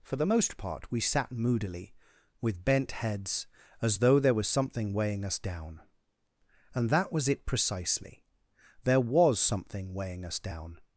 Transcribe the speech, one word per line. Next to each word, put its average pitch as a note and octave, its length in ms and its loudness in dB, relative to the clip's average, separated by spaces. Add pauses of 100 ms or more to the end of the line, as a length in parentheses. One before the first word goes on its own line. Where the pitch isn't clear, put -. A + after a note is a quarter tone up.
For - 140 -6
the C#3+ 100 0
most G#3 340 2
part, - 340 -8
we A#2+ 100 0
sat - 300 -2
moodily, G#2+ 640 -2 (460)
with F#2+ 240 -2
bent C3+ 280 2
heads, G#2 560 -4 (340)
as G#2+ 160 0
though B2+ 220 6
there C3+ 140 4
was G#2+ 140 0
something A#2 460 -2
weighing G#2 300 0
us F#2+ 140 -4
down. D#2+ 420 -8 (960)
And A#2 160 2
that E3+ 220 2
was C#3 160 0
it - 180 0
precisely, - 800 -4 (600)
there C3 160 4
was C3 400 4
something F#2+ 540 -4
weighing F#2 300 -6
us E2+ 160 -8
down E2 400 -10 (160)